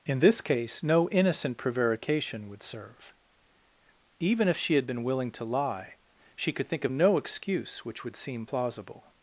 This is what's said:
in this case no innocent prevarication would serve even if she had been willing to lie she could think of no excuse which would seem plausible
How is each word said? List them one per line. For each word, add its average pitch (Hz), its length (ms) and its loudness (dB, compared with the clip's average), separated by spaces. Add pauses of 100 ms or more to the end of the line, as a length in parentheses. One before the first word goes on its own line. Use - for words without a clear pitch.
in 135 140 0
this 190 220 8
case 117 400 -2
no 165 280 4
innocent 180 480 2
prevarication 120 920 0
would 101 140 -14
serve 107 500 -12 (1040)
even 214 280 2
if 175 100 2
she - 180 2
had 131 120 4
been 120 160 -4
willing 127 280 -2
to - 140 -8
lie 117 500 -4 (400)
she - 160 -2
could 139 160 -4
think - 160 -4
of 127 100 0
no 165 280 4
excuse - 680 -4
which - 200 -8
would 113 120 -8
seem 117 300 -6
plausible 120 600 -4 (180)